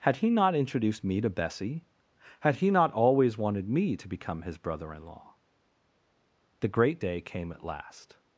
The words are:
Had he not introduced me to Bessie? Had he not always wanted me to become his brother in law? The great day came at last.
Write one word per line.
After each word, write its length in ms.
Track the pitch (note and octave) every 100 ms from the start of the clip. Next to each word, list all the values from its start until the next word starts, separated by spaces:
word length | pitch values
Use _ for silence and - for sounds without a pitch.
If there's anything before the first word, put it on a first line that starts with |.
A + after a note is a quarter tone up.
Had 160 | - B2+
he 120 | A3+
not 240 | A#3 F#3+
introduced 480 | D#3+ C3 C#3 A2 G#2+
me 180 | F#2+ F#2+
to 80 | A2+
Bessie? 560 | F2 E2 - G2 D#3+ _ _ _ _ - -
Had 140 | D3+
he 160 | B2+ G3
not 200 | F#3+ D#3+
always 460 | A2+ A#2+ C3+ B2+ A2
wanted 320 | G#2+ G2+ F#2+
me 260 | C#3+ G3 G#2
to 100 | F#2+
become 340 | F#2 - E2
his 160 | E2+ D#2
brother 360 | F2 D#2 D#2+
in 120 | D#2
law? 300 | D#2+ D#2+ - _ _ _ _ _ _ _ _ _ _ _ _ _
The 60 | A2
great 360 | - B2 E3
day 200 | F#2+ F2
came 300 | - F#2 E2+
at 140 | E2
last. 540 | E2 D2 - - - _ _